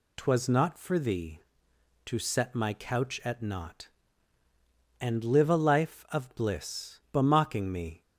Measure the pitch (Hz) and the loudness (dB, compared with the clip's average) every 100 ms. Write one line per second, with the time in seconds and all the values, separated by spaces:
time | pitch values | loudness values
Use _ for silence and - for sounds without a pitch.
0 | _ - - 127 127 127 165 - - 180 | _ -6 0 2 4 2 2 -2 -2 -2
1 | 127 92 82 80 _ _ _ _ _ _ | 0 -2 -4 -12 _ _ _ _ _ _
2 | - 117 - - 123 120 107 104 - 123 | -6 -4 -2 -2 -2 -2 -4 -4 -4 -2
3 | 127 - 123 120 107 95 82 - - _ | -2 -4 -6 -6 -6 -6 -8 -16 -20 _
4 | _ _ _ _ _ _ _ _ _ _ | _ _ _ _ _ _ _ _ _ _
5 | 123 113 113 143 151 170 156 143 160 - | -4 -2 4 4 6 4 4 4 2 -8
6 | - 156 127 - 110 87 - - - - | -6 -6 -6 -4 -2 -2 -8 -12 -14 -20
7 | _ 139 135 151 151 113 95 90 82 82 | _ 0 4 4 2 -4 -4 -4 -8 -12
8 | _ | _